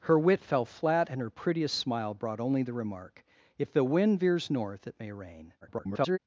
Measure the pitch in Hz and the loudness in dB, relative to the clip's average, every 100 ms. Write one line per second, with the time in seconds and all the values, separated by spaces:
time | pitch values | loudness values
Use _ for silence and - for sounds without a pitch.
0 | - 160 165 196 - 139 117 - 156 165 | 4 4 4 2 0 -2 -2 -2 0 2
1 | 170 131 113 - 185 165 147 - 135 120 | 0 -4 -6 -4 -2 0 -2 -2 -2 -2
2 | 107 104 113 107 123 135 123 120 110 92 | -4 -6 -6 -4 0 0 0 -4 -6 -8
3 | 92 - _ _ _ - 143 156 127 160 | -14 -20 _ _ _ -8 0 2 4 4
4 | 214 190 180 175 - 135 101 98 - - | 4 4 2 2 0 -2 -2 -8 -14 -12
5 | 110 101 90 82 80 _ - 113 98 101 | -12 -12 -14 -16 -20 _ -8 -8 -6 -2
6 | 139 185 | 0 0